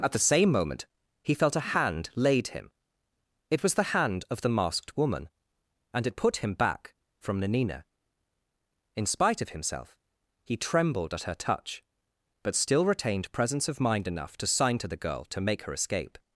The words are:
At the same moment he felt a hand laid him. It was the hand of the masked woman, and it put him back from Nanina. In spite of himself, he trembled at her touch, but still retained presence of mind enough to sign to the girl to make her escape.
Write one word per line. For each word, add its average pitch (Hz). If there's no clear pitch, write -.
At 131
the 110
same 180
moment 82
he 147
felt 151
a 156
hand 95
laid 131
him. 50
It 156
was 190
the 202
hand 113
of -
the 123
masked 98
woman, 113
and 117
it 120
put 226
him 104
back -
from 98
Nanina. 98
In 107
spite 214
of -
himself, -
he 117
trembled 143
at 82
her 87
touch, -
but 101
still 151
retained 110
presence 127
of 147
mind 110
enough 85
to -
sign 123
to -
the 82
girl 69
to -
make 98
her 71
escape. -